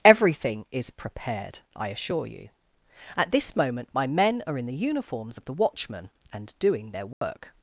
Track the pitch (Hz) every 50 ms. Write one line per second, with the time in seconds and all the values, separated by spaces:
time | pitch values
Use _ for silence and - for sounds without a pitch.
0 | _ 214 220 220 226 180 151 - - 123 107 107 - _ - 131 120 - _ -
1 | - 107 _ - - 127 113 98 101 95 - - _ _ _ - 107 101 101 -
2 | - - 180 160 123 113 - - - - _ _ _ _ _ _ _ _ _ -
3 | - - - - 170 175 247 285 - - - - 147 127 120 123 120 _ - 131
4 | 135 131 147 175 196 220 240 240 - 165 147 131 123 120 127 147 220 285 - -
5 | - - - 113 110 113 - - _ - 131 165 220 - - - - - 110 90
6 | 87 104 _ _ _ _ - 104 104 - - _ 190 202 170 110 107 110 101 95
7 | 101 104 123 _ - 80 - - - - _ _